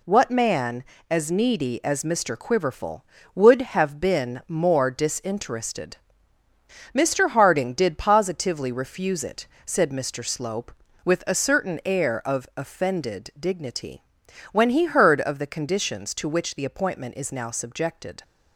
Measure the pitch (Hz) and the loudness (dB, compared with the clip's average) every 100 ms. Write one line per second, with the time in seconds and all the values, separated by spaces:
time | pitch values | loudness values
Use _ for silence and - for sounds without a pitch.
0 | - 214 262 254 233 160 123 123 - - | 4 4 4 2 2 2 -2 -6 -12 -20
1 | _ 165 151 180 247 208 127 120 135 143 | _ -2 0 0 2 0 -2 -2 -2 -2
2 | 156 170 - 113 - 226 147 - 87 80 | -2 -4 -4 -8 -2 -2 -2 -6 -10 -10
3 | _ - - - 214 254 254 190 151 147 | _ -20 -14 8 8 8 2 0 0 0
4 | 185 170 123 127 - 160 175 156 131 127 | 0 0 -2 -8 -6 0 2 4 2 0
5 | 151 - 190 202 - 113 - - 78 - | -4 -2 -6 -8 -6 -8 -8 -10 -12 -16
6 | _ _ _ _ _ _ _ - - 254 | _ _ _ _ _ _ _ -20 -6 0
7 | 330 403 370 233 196 156 123 123 180 156 | 0 2 0 6 6 6 0 0 0 0
8 | - 208 185 160 190 156 131 123 131 - | 4 4 4 -4 -4 -4 -4 -6 -8 -6
9 | 190 180 101 - - _ - - 156 135 | -6 -4 -8 -12 -18 _ -6 0 0 -2
10 | 127 - 117 - 120 110 - - _ _ | -8 -8 -8 -6 -6 -6 -10 -20 _ _
11 | - 180 - 185 - 277 190 160 - 190 | 0 0 0 -2 0 0 0 -6 -2 0
12 | 143 110 - 135 - - 139 - 185 185 | 0 -2 -2 -4 -4 -14 -14 -4 -2 -2
13 | 127 98 - 143 165 185 135 - 78 65 | -6 -10 -14 -8 -6 -6 -8 -10 -12 -16
14 | _ _ _ - - 196 240 269 349 294 | _ _ _ -20 -4 2 2 2 2 6
15 | 190 143 - 139 147 160 143 196 - 104 | 6 6 0 -4 -8 -6 -4 -4 -4 -8
16 | 101 - 156 165 165 - 135 - 190 - | -8 -6 -4 -4 -4 -8 -8 -4 -6 -4
17 | 127 - 139 131 117 - 120 - 165 _ | -10 -10 -8 -8 -6 -8 -10 -4 -4 _
18 | - - _ _ _ | -16 -16 _ _ _